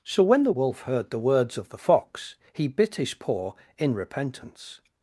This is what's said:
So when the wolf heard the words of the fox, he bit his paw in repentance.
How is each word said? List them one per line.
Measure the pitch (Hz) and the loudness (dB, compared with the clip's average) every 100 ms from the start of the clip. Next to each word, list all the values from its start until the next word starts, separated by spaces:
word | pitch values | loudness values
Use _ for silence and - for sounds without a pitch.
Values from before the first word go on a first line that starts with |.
So | - - | -2 2
when | 190 269 | 6 6
the | 277 | 4
wolf | 131 135 - | 2 -2 -2
heard | - 127 104 | -4 -4 -2
the | 117 | -2
words | 120 135 117 - | 2 2 2 -4
of | 98 | -12
the | - | -4
fox, | - 165 - - - - _ | 4 4 2 -16 -18 -20 _
he | - 147 | -4 -2
bit | 131 220 - | 0 0 0
his | 127 | -6
paw | - - 101 92 - _ - | -6 -4 -4 -6 -12 _ -4
in | 147 | -2
repentance. | 107 90 - 139 - - - - - _ _ | -2 -4 -6 -6 -8 -18 -18 -20 -20 _ _